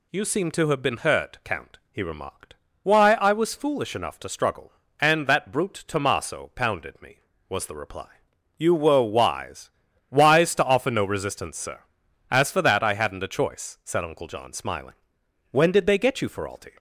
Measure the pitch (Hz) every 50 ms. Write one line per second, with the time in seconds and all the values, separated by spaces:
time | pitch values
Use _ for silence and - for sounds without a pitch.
0 | _ _ - 185 214 - - 214 180 160 - 170 160 151 143 131 127 139 120 -
1 | - 160 135 95 73 - - - _ - 98 73 62 _ - _ _ _ _ 110
2 | 95 82 78 73 69 67 _ _ - _ - _ _ _ _ _ _ 185 208 214
3 | 208 208 220 - 202 202 208 220 226 - - - - 294 294 240 120 - - 98
4 | 87 76 - _ - 95 - - 135 104 - - - - _ _ _ _ _ _
5 | 147 151 156 160 147 127 139 147 - 98 90 143 180 202 - - - - - 156
6 | 143 139 107 78 - - - 71 69 71 _ - 123 117 104 82 73 69 _ _
7 | - - - _ _ _ _ _ _ _ 95 95 - - 78 76 71 _ - 78
8 | - _ _ _ _ _ _ _ _ _ _ _ 151 170 175 156 147 156 143 135
9 | 120 107 101 117 113 95 69 65 67 64 - - - _ _ _ _ _ _ _
10 | _ _ 127 139 147 151 156 165 170 165 - - 143 127 131 123 - 135 120 107
11 | 101 95 101 98 95 101 - - 95 82 - - - - 69 - _ _ _ _
12 | _ _ _ _ _ _ 127 131 143 - - 190 165 135 104 104 113 107 101 101
13 | 110 95 95 92 95 95 - - - 90 60 - - - - _ _ - - 98
14 | 85 82 80 - 85 80 95 73 65 65 - - - 101 87 73 67 64 - _
15 | _ _ _ _ _ _ _ _ _ _ - 123 160 180 180 202 180 202 202 196
16 | 233 254 - - - 107 - - 80 65 64 - - - _ _